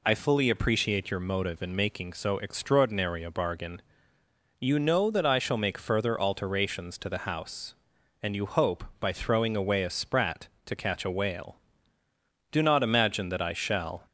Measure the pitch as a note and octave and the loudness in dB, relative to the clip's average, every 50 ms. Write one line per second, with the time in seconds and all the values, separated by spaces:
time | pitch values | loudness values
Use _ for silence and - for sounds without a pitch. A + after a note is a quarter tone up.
0 | _ A2 A2 - - D3 C#3+ C#3+ C3+ A#2+ A2 G#2+ - A#2+ A#2 G#2+ - A2+ G#2 G2 | _ 2 0 2 4 2 4 4 4 2 2 2 2 2 2 2 2 2 0 0
1 | F2+ - G2+ F#2 F2+ F#2 F#2+ F#2+ F#2 F2+ E2 - F#2 F2+ F2+ G2 G2+ G#2 - - | 0 -2 -4 -2 0 0 0 0 0 -2 -4 -4 -6 -4 0 0 0 0 0 -6
2 | F#2 F2+ E2+ - - G#2 G2+ F#2+ G#2+ G2 - - - - C#3 C#3 C3+ A2+ G#2+ G2 | -10 -10 -10 -4 -2 -2 -2 -2 -4 -8 -10 -10 0 4 6 6 6 4 2 0
3 | F#2 F2 E2+ E2 E2 E2+ D#2+ - F2 E2+ F2 E2+ E2+ E2+ F2 - _ _ _ _ | 0 0 -2 -4 -6 -6 -4 -2 -2 -2 -2 -4 -8 -10 -10 -12 _ _ _ _
4 | _ _ _ _ _ _ _ _ _ _ _ _ B2+ B2+ D3 D3 D3 D#3 E3 F3+ | _ _ _ _ _ _ _ _ _ _ _ _ -2 0 0 2 2 2 2 2
5 | G3+ A3 G#3+ G3+ D#3+ C#3+ C3 C3 - - C3+ A2 G#2 G2 - - - - A2+ G#2+ | 2 2 0 0 2 2 2 2 2 0 0 0 0 0 -2 -4 -2 0 0 2
6 | A2 A#2 A2+ - G2 G2 G2 - G2+ F#2 G2 G2 G2+ G2 - - F2 F2 - - | 2 0 0 2 0 0 0 -2 -4 -2 0 0 0 0 -2 -8 -10 -10 -12 -10
7 | - F#2+ F#2 F2+ - G2 F2 D#2+ E2 - - - - - - _ _ _ _ _ | -8 -6 -6 -4 -4 -4 -6 -6 -6 -10 -12 -12 -12 -14 -16 _ _ _ _ _
8 | _ _ _ _ - G#2 G2+ G2+ G2+ G2 - E3 D3+ G2+ F2 - - - - _ | _ _ _ _ -6 -4 -4 -4 -4 0 2 2 2 2 0 -4 -8 -16 -8 _
9 | - G2 F#2 - - - A#2 A2+ A2+ A2+ A2 G#2 F#2+ G2 G2+ G2 F#2 F2 - - | -4 -4 -2 -2 0 2 2 2 2 2 0 0 2 2 2 2 2 0 -2 -6
10 | - - - C3 A2 E2+ D#2 - - - _ _ _ - - - - G#2 F2+ - | -4 0 0 0 0 0 -4 -8 -14 -20 _ _ _ -8 -8 -4 -2 -2 -2 -2
11 | - F#2+ F2+ F#2+ G2+ G2+ F2 F2 - - - _ _ _ _ _ _ _ _ _ | -2 -4 -2 0 -2 -2 -2 -6 -10 -14 -16 _ _ _ _ _ _ _ _ _
12 | _ _ _ _ _ _ _ _ _ _ - D3+ D#3+ D#3 D3 C#3+ B2+ A2+ A2+ A#2+ | _ _ _ _ _ _ _ _ _ _ 0 2 4 4 4 4 4 4 4 4
13 | A2+ G#2 G2 - F#2+ F2+ F2+ F2+ F2 E2+ E2+ - - - G#2+ F#2+ E2+ D#2+ F2 F#2 | 4 4 2 -2 -4 -2 -2 -2 -2 -4 -4 -4 -2 -2 -2 -2 -2 -4 -8 -10
14 | - _ | -12 _